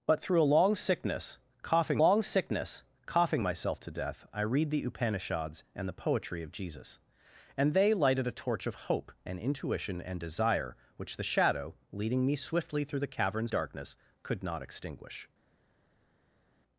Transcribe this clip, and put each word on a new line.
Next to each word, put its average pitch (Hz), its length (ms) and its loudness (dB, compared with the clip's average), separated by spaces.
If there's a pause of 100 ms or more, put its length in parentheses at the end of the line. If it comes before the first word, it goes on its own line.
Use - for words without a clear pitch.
But 156 120 4
through 170 220 4
a 147 120 6
long 185 220 6
sickness - 640 0 (240)
Coughing 160 400 2
long 196 220 6
sickness - 600 0 (240)
Coughing 165 360 2
myself 90 400 0
to 85 100 -8
death 76 420 -6
I 107 80 -2
read 139 300 0
the 147 140 -2
Upanishads 95 800 -2 (100)
and 95 140 -4
the 90 100 -10
poetry 113 420 -2
of 78 120 -8
Jesus. - 480 -8 (560)
And 147 160 2
they 196 200 4
lighted 131 340 2
a 120 100 -6
torch - 280 -4
of - 240 -6
hope - 220 -2 (140)
and 92 140 -6
intuition 98 640 -4
And 90 180 -6
desire 82 580 0 (200)
which - 200 -8
the - 120 -4
Shadow 80 460 0 (160)
Leading 113 340 0
me 139 100 2
swiftly 151 480 -2
through 139 180 -4
the 135 140 -6
caverns 110 380 0
darkness, 78 480 -4 (260)
Could 95 200 -4
not 85 200 -4
extinguish. - 680 -10 (1500)